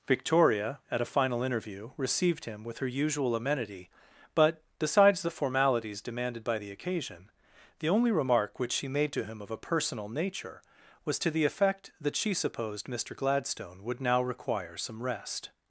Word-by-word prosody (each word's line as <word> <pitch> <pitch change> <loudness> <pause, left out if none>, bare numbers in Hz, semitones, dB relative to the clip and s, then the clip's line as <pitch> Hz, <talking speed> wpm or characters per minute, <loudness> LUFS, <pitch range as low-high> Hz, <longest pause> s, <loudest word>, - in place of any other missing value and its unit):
Victoria, 135 -4 +4
at - - 0
a 120 - -3
final 130 -3 +2
interview, 110 -3 -4
received 165 +5 +1
him 110 -2 -9
with 115 0 -8
her 130 - -1
usual 140 -1 0
amenity, 115 -8 -3 0.4
but, 155 +1 +5 0.2
besides 200 +5 +7
the 170 -2 -1
formalities 130 -8 +1
demanded 120 0 -5
by 115 -1 0
the 105 -2 -9
occasion, 110 - -5 0.5
the 155 - 0
only 230 +6 +4
remark 125 - +2
which 125 -1 -2
she 140 - 0
made 145 +2 0
to - - -2
him 110 0 -10
of 105 - -12
a 110 - -3
personal 120 -11 -1
nature 180 - -4 0.4
was - - 0
to 170 - +1
the 160 -1 +2
effect 195 +5 +1
that 145 -2 -2
she 210 - +2
supposed 110 - -3
Mister 120 -3 -4
Gladstone 135 -9 -2
would 120 +3 -5
now 125 -1 +4
require 105 -8 -4
some 115 +5 -6
rest. 120 -6 -4
125 Hz, 170 wpm, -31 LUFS, 110-155 Hz, 0.5 s, besides